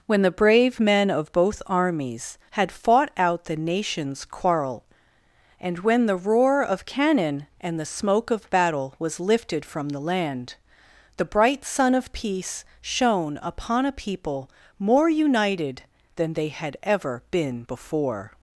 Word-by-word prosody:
"When 205 -3 +4
the 185 - +5
brave 225 +6 +5
men 205 -2 +5
of 155 -3 -2
both 180 +4 +2
armies 165 -10 -2
had 195 -4 0
fought 250 +5 +4
out 175 -2 +1
the 165 - -4
nation's 160 -4 -3
quarrel, 150 - -1 0.8
and 180 -1 -5
when 225 +5 +3
the 195 - +2
roar 240 +9 +3
of 190 -5 -3
cannon 210 - +1
and 170 -2 -5
the 155 - -5
smoke 205 +8 -1
of 225 -3 -2
battle 155 -8 +1
was 160 0 -5
lifted 190 -5 0
from 145 -3 -7
the 140 -1 -6
land, 150 -6 -3 0.6
the - - 0
bright 235 +6 +3
sun 260 -3 +3
of 255 -1 -2
peace 190 -5 -5 0.2
shone 180 - 0
upon 230 +9 -2
a 280 - 0
people 150 - -7 0.3
more 255 +11 +4
united 210 - +1 0.3
than 165 -2 -2
they 160 -2 -3
had 150 0 -8
ever 150 - -1
been 135 -10 -2
before. 125 -4 -5
180 Hz, 150 wpm, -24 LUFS, 155-220 Hz, 0.8 s, the